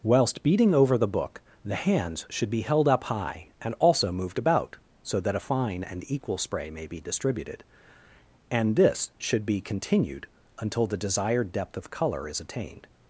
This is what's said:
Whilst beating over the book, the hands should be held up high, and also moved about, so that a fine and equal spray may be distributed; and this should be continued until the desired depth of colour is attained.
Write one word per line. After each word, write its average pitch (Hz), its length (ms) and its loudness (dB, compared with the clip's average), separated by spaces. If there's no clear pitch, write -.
Whilst 120 380 4
beating 196 320 4
over 135 240 6
the 110 100 2
book, 92 340 -4
the 101 100 -4
hands 92 560 -2
should 107 200 -2
be 113 100 0
held 151 260 2
up 131 180 4
high, 101 440 -6
and 113 200 -4
also 107 320 4
moved 92 260 -2
about, 117 380 0
so - 160 -2
that 95 160 0
a 98 60 -2
fine 110 460 -2
and 90 280 -8
equal 123 260 -4
spray 78 320 -6
may 80 160 -10
be 82 140 -10
distributed; - 640 -4
and 113 240 2
this - 420 4
should 107 280 -2
be 101 160 0
continued 98 680 -2
until 110 260 0
the 98 120 -4
desired 101 520 -2
depth 95 280 -6
of - 120 -12
colour 76 380 -2
is - 140 -8
attained. - 460 -10